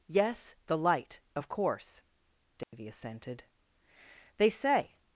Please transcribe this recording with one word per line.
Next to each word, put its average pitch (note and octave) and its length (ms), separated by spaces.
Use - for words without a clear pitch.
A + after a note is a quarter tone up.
"Yes, G3+ 480
the D#3+ 120
light, D#3+ 420
of D3 120
course," - 540
Davy A#2 300
assented. A#2 560
"They G#3+ 120
say C4+ 460